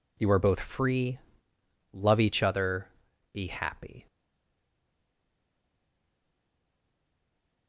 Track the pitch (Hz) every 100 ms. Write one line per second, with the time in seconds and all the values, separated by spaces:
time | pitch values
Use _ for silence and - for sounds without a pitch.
0 | _ _ 104 98 98 90 - - 131 127
1 | 123 127 _ _ _ _ _ _ _ 101
2 | 104 107 107 - 101 95 95 92 - _
3 | _ _ _ 101 90 - 82 - - -
4 | - _ _ _ _ _ _ _ _ _
5 | _ _ _ _ _ _ _ _ _ _
6 | _ _ _ _ _ _ _ _ _ _
7 | _ _ _ _ _ _